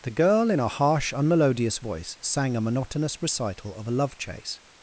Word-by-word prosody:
The 125 Hz, +4 st, 0 dB
girl 215 Hz, +5 st, +5 dB
in 195 Hz, -, +3 dB
a 120 Hz, -, +1 dB
harsh 145 Hz, +5 st, +1 dB
unmelodious 140 Hz, -7 st, +3 dB
voice 100 Hz, -7 st, -8 dB
sang 135 Hz, -4 st, 0 dB
a 115 Hz, -, -1 dB
monotonous 135 Hz, +8 st, -2 dB
recital 105 Hz, -, -3 dB
of 110 Hz, +1 st, -11 dB
a 120 Hz, -, -1 dB
love 140 Hz, -1 st, -1 dB
chase. -, -, -8 dB
135 Hz, 185 wpm, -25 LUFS, 115-150 Hz, -, girl